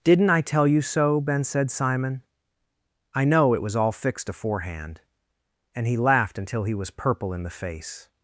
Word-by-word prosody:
"Didn't 175 +4 +6
I 165 -2 +5
tell 150 0 +2
you 150 +1 +4
so, 150 +1 +1
Ben?" 140 -1 -1
said 140 -1 -1
Simon. 130 0 -2 0.9
"I 135 +1 +1
know 145 -4 +5
it - - 0
was 105 +1 -5
all 110 0 +2
fixed 130 +3 -5
aforehand," 85 -7 -7 0.7
and 120 -1 -4
he 120 -1 0
laughed 120 -7 +3
until 100 +2 -5
he 110 +2 -3
was 95 -2 -6
purple 95 +1 -3
in 90 0 -7
the 85 - -8
face. 85 -3 -11
125 Hz, 180 wpm, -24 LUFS, 100-145 Hz, 0.9 s, Didn't